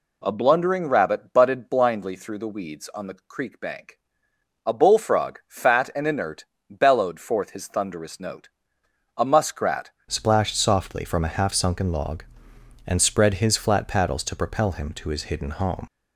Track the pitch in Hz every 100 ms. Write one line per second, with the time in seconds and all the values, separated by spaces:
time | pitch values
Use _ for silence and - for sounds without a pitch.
0 | _ _ 98 104 123 165 180 185 160 120
1 | 95 107 _ 127 127 131 110 127 123 110
2 | 95 92 - 104 110 104 82 76 - -
3 | 98 90 _ - 127 _ 90 71 - _
4 | _ _ _ _ _ _ - 113 165 214
5 | - 98 67 - _ - 131 120 139 143
6 | 151 143 82 78 - _ _ 101 139 127
7 | 92 82 - 110 92 98 - 107 98 87
8 | 80 - 90 76 _ _ _ _ _ _
9 | _ - 123 151 143 - 101 71 - _
10 | _ - 110 107 104 - - 98 - -
11 | - 87 82 - 98 - 90 90 95 80
12 | 69 80 - - - - - - - 90
13 | - - 107 95 113 - - 101 - 101
14 | 90 69 - - 85 - 107 85 73 -
15 | 78 76 - 78 71 71 95 - - _
16 | _